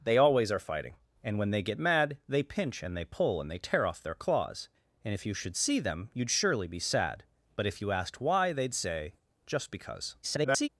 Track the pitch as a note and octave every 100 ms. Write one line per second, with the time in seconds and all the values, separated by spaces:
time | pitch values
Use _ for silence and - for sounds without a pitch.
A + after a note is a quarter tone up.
0 | A#2+ A#2 D3 C3 G#2+ G2 - D2+ B1 -
1 | _ _ A2+ G#2 G2+ G#2 F#2+ G#2+ E3+ D#3+
2 | D3 C#3 - C#3 C#3+ - D#3+ - F2+ F2
3 | E2 - E3 F2 D2 F2 - F3 F#2+ -
4 | - - - D3 D#2 - - _ _ _
5 | A2 G2+ G#2+ G2 F#2 F2 - C#4+ A2+ D#2+
6 | G#2 A#2+ A#2+ - G3+ B2+ F2 F2 - C3
7 | E2+ G#1 - _ _ - G2+ - G2+ F#2+
8 | F2+ - C#3 F#3+ F#3 C#3+ C3 - F#2 E2
9 | D2+ _ _ _ - D3 - G2+ - -
10 | - - - C#3 D#3 - D4